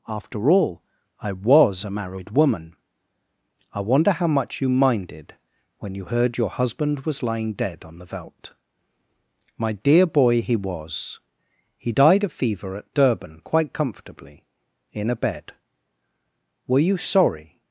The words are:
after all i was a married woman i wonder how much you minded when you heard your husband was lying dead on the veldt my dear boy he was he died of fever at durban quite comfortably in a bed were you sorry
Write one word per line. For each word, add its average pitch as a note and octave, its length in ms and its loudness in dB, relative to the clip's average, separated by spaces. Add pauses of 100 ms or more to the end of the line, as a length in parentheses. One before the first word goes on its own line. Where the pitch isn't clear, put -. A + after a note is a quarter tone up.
after G#2+ 420 -4
all D#3 320 2 (380)
i G#2+ 140 -4
was G#2 500 4
a G2+ 80 -6
married F#2+ 420 -8
woman G#2 440 0 (960)
i G#2 80 -4
wonder C#3 300 2
how E3+ 160 0
much C#3+ 340 -2
you C3 80 0
minded A2 640 0 (440)
when G2 160 -8
you F#2+ 100 -8
heard A#2+ 320 0
your A2+ 120 0
husband C#3 520 -2
was D3 220 -4
lying A2+ 300 -2
dead F#2+ 320 -6
on E2 140 -16
the F2+ 60 -14
veldt E2+ 480 -14 (1040)
my A2 160 -2
dear D3+ 320 4
boy B2 360 2
he A2+ 140 0
was F2+ 640 -6 (580)
he - 140 -4
died D#3 340 4
of F#3 100 -4
fever G2+ 440 -4
at - 180 -12
durban G2+ 460 0
quite D#3+ 320 0
comfortably E2+ 720 -8 (480)
in A2 180 -2
a A#2+ 60 -2
bed F2+ 360 -4 (1120)
were C3 120 2
you F3+ 180 2
sorry F#2 640 0 (100)